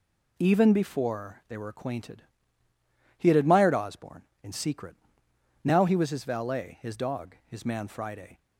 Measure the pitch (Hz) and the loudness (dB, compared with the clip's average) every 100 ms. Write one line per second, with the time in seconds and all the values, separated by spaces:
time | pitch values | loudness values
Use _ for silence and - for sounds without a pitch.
0 | _ _ _ _ 180 202 220 208 196 - | _ _ _ _ 2 6 6 4 0 -2
1 | 120 107 101 - _ 107 104 - 131 120 | -4 -4 -12 -18 _ -12 -12 -12 -8 -8
2 | - - _ _ _ _ _ _ _ _ | -10 -20 _ _ _ _ _ _ _ _
3 | _ _ 175 156 143 185 196 127 101 - | _ _ 4 4 6 6 6 2 -4 -14
4 | - - _ _ 101 - 156 139 90 _ | -20 -20 _ _ -14 -6 -6 -6 -14 _
5 | _ _ _ _ _ _ 143 165 185 185 | _ _ _ _ _ _ 2 4 4 2
6 | 156 143 - 117 117 131 87 82 120 110 | 0 -4 -6 -6 -4 -6 -8 -12 -14 -8
7 | 127 135 87 _ _ 113 117 113 101 - | -6 -8 -12 _ _ -10 -6 -6 -8 -10
8 | 107 101 90 - _ | -10 -12 -18 -20 _